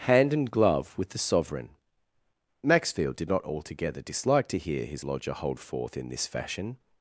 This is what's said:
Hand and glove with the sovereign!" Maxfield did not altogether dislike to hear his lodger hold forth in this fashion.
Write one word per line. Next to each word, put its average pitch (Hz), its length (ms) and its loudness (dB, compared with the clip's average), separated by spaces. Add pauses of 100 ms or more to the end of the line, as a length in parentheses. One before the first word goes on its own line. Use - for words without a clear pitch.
Hand 135 280 6
and 147 160 0
glove 92 480 4
with 92 120 -4
the - 100 -6
sovereign!" 73 560 0 (880)
Maxfield 131 520 2
did 85 140 -4
not 95 160 2
altogether 76 560 -6
dislike - 480 0
to 95 100 -2
hear 71 280 -2
his 69 200 -10
lodger 69 300 -4
hold 69 260 -4
forth 60 380 -6
in 64 140 -6
this 62 160 -6
fashion. 95 500 -8 (240)